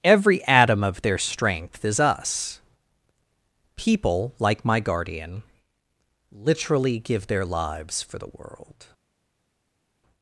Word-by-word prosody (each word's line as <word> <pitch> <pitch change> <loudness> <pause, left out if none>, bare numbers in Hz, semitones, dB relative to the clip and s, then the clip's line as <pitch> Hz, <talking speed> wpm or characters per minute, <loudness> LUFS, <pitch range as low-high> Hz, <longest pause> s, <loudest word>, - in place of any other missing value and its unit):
Every 200 0 +6
atom 120 -6 +6
of 95 -2 -3
their - - 0
strength 90 -2 -3
is 105 0 0
us. 150 - 0 1.2
People, 125 - -1
like 105 0 0
my 110 -1 +2
guardian, 85 0 -6 0.9
literally 130 0 -1
give 110 -4 -4
their 100 -2 -2
lives 80 -1 -5
for - - -12
the - - -13
world." - - -21
110 Hz, 105 wpm, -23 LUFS, 90-130 Hz, 1.2 s, Every